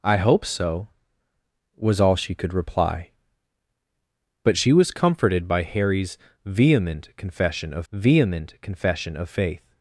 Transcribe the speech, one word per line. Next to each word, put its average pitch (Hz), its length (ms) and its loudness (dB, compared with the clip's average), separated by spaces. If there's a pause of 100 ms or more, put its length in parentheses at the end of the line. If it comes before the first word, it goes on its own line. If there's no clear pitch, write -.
"I 104 140 2
hope 117 280 2
so," 87 440 -4 (880)
was 107 240 0
all 95 160 6
she - 180 -8
could 87 200 -6
reply; 85 560 -2 (1300)
but - 140 2
she - 160 2
was 175 180 4
comforted 95 560 0
by 87 160 0
Harry's 95 540 -2 (280)
vehement 98 720 0
confession 85 580 -4
of 85 160 -8
vehement 101 720 0
confession 90 560 -6
of 90 120 -8
faith. 90 340 -4 (180)